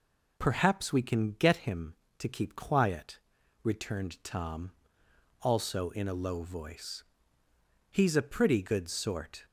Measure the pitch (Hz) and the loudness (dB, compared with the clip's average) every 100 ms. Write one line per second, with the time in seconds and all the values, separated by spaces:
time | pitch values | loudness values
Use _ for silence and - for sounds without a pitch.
0 | _ _ _ _ 143 - 185 196 - 135 | _ _ _ _ 0 4 2 2 0 0
1 | 123 117 107 104 165 170 - 85 82 - | 2 0 0 4 4 4 -2 -4 -6 -12
2 | _ _ 131 - 104 - - 143 110 82 | _ _ -8 -4 -6 -6 0 2 2 0
3 | - - _ _ _ _ 113 104 - 101 | -10 -20 _ _ _ _ -2 -2 -4 -4
4 | 92 - - 92 82 80 92 _ _ _ | -4 -8 -8 -6 -4 -6 -10 _ _ _
5 | _ _ _ _ 127 117 - 95 87 107 | _ _ _ _ 0 0 0 -4 -4 -4
6 | 98 92 92 87 85 87 78 - - - | -4 -2 -4 -4 -6 -10 -10 -14 -12 -14
7 | _ _ _ _ _ _ _ _ _ - | _ _ _ _ _ _ _ _ _ 2
8 | 190 151 127 - 233 113 92 101 85 - | 4 4 0 2 4 4 2 -2 -2 -4
9 | - 85 76 - - | -4 -4 -8 -16 -20